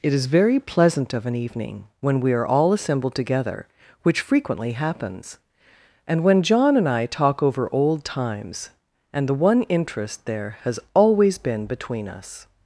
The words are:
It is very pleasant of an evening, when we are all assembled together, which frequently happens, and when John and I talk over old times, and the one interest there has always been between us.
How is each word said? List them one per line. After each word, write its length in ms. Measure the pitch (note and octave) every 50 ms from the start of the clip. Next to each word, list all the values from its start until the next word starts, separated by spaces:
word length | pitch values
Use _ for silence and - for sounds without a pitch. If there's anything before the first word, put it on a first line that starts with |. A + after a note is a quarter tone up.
| -
It 120 | D3+ C#3
is 100 | C#3 C3
very 340 | C3 D3 E3+ G3+ A3+ B3+ C#4
pleasant 540 | - - - F3 E3+ E3+ - D3 C3 - -
of 140 | A#2 G#2+
an 80 | B2 A#2+
evening, 520 | A#2+ A#2+ A#2+ - A#2 A2+ A2+ G#2 G#2 G2+ _ _ _
when 220 | - C#3 C3+ C3
we 120 | B2 C3 B2
are 120 | A#2 A2+
all 280 | - B2 C#3 D#3 F3+ G#3
assembled 400 | G#3 - - D3 C3+ B2 C3 -
together, 540 | - B2 - C3 C3 C3 A2 F#2+ G2+ - _ _ _ _ - _ _
which 200 | _ E3+ D#3+ -
frequently 500 | - - C4+ C#4+ - - - E2+ A2+ A#2+
happens, 680 | A#2 A#2+ D#3 D#3 E3 - - F#2+ F#2+ F#2+ - - - _ _ _ _ _ _ _ _ _ _ _ _ _ _
and 160 | - E3 E3 E3
when 180 | F#3+ G3 F#3+
John 340 | E3+ F3 A3 A#3+ C4 D4 C#4+
and 140 | B3+ F#3+ C#3
I 160 | B2 A2+ A#2
talk 380 | A#2+ - - D3 C#3 C#3 - D3+
over 260 | C#3 B2 C3+ B2 -
old 320 | - C3 C#3+ D3+ D#3+ D3+ -
times, 680 | - - C3+ B2+ A#2 G#2+ G#2 G#2+ F#2 E2+ - - - _ _ _ _ _ _ _ _ -
and 160 | C#3+ C#3 C3
the 60 | C#3
one 260 | C#3 E3 G3 A3+ B3 A#3+
interest 600 | - F3 E3+ E3 - - A2+ G#2 A2 - - _
there 320 | A#2 A2 G#2+ G#2 G#2 A2 - -
has 160 | B2 A#2 - _ _ _
always 420 | F#3 G#3 A3 A3 G3+ G#3 G3 F#3
been 300 | - - C3 A2+ G#2+ G#2+
between 400 | G2+ B2+ - - - B2 A2+ G#2
us. 400 | G2 - G2 - - - - - _ _ _ _